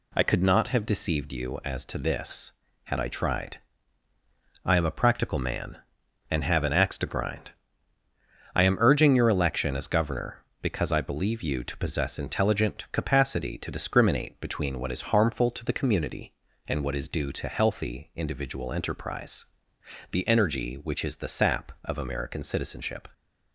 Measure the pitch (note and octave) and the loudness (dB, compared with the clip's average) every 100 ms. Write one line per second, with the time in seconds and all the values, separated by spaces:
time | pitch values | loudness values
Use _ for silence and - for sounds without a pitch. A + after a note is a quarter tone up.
0 | _ - - F#2+ F#2+ F#2+ - B2 G#2+ G#2 | _ -2 2 2 4 4 2 -2 2 0
1 | - D2+ C#2 B1+ B1 C2+ C2+ B1+ - - | 2 0 -2 -6 -6 -6 -4 -4 -2 -2
2 | D#2 B1 - - - _ _ _ - - | 0 0 0 0 -2 _ _ _ -6 -4
3 | A#1+ - D#2+ A1+ G1+ - _ _ _ _ | -4 -2 -2 -2 -6 -14 _ _ _ _
4 | _ _ _ _ _ _ - F2+ E2 - | _ _ _ _ _ _ 2 2 2 2
5 | A#2+ - - D2+ B1+ G#1 G1+ - _ _ | 2 2 0 0 -2 -4 -8 -12 _ _
6 | _ _ _ D#2+ D2+ E2 D2 D#2 G2 - | _ _ _ -2 2 0 2 2 2 0
7 | D#2 C2 G1+ - - _ _ _ _ _ | -2 -4 -4 -8 -16 _ _ _ _ _
8 | _ _ _ _ - - F#2 F#2+ A#2 C#3+ | _ _ _ _ -4 2 2 6 4 6
9 | D3+ C3 A#2 F#2+ F2 - D2 C2+ C#2 E2 | 6 6 6 4 2 0 -2 -2 0 0
10 | D2 B1+ G1+ - _ _ E2 - E2+ D#2 | 0 -4 -6 -12 _ _ -6 -2 0 2
11 | C#2+ D2 G2 A2+ D#2 C2 B1 - D#2+ - | 0 -2 -2 -2 -2 -2 -4 -4 -2 0
12 | C2+ - C#2+ - G2+ G#2 G#2+ - - - | 0 -2 -4 0 2 2 0 -2 -4 -4
13 | - C3+ C3+ - C2 A1+ - C#2+ - B2+ | 2 2 4 0 -4 -6 -6 0 4 6
14 | A2 C2+ A1 - - - C#2+ C2 B1+ - | 4 2 -4 -8 -8 -4 -4 -4 -2 -2
15 | - G#2 A2+ - B2 - - - B2+ G2 | 2 2 2 2 0 0 -4 -2 2 2
16 | D2 G#1+ - _ _ _ - D2+ C#2+ C#2 | 0 -6 -12 _ _ _ -4 -2 0 -2
17 | C#2 - C#2 - C2+ - A2 - B1+ A#1+ | -2 -2 -2 -4 -6 0 0 0 -6 -6
18 | - - D#2 C2+ C2+ C2+ B1+ D#2+ - - | -10 -6 -4 -4 -6 -6 -4 -4 -4 -6
19 | - G1+ - - - _ _ _ - - | -6 -6 -2 -2 -2 _ _ _ -20 -20
20 | - F#2 - A#2 F#2 C#2+ A#1+ C2+ D2 D2 | -4 -2 2 2 2 0 -4 -6 -4 -2
21 | D#2 - C#2+ - G2+ A#1+ - - - D2 | -2 -2 0 4 4 2 -6 -12 -8 -6
22 | B1+ A#1+ A#1 - C#2+ E2 C#2 A#1+ - - | -4 -6 -6 -2 0 0 0 -2 -6 -8
23 | - _ _ _ _ | -14 _ _ _ _